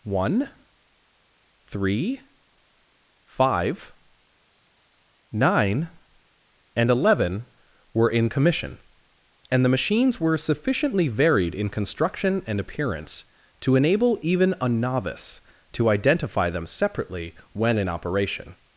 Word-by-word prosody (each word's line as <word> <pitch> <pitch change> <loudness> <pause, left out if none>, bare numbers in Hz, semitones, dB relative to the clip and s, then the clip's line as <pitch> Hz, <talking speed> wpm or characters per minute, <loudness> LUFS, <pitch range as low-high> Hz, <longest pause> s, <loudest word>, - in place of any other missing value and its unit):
One, 105 - -1 1.1
three, 105 - -3 1.0
five, 130 0 -1 1.4
nine 115 +12 +2 0.9
and 115 +1 +3
eleven 120 - +2 0.5
were 115 +1 +4
in 115 0 +2
commission, 145 +7 0 0.7
and 130 0 +4
the 125 - +4
machines 220 - +2
were 160 0 +2
sufficiently 190 - 0
varied 110 - +3
in 105 +1 -3
construction 175 - -1
and 105 -2 -2
appearance - - -5 0.4
to 130 0 +3
enable 205 - +3
even 185 +3 +2
a 125 - 0
novice 125 +2 -3 0.3
to 115 -1 +2
identify 110 - +2
them 85 -1 -6
separately 90 - -4 0.2
when 110 +1 +1
in 95 -2 -1
operation. 90 +3 -3
125 Hz, 100 wpm, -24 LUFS, 105-170 Hz, 1.4 s, were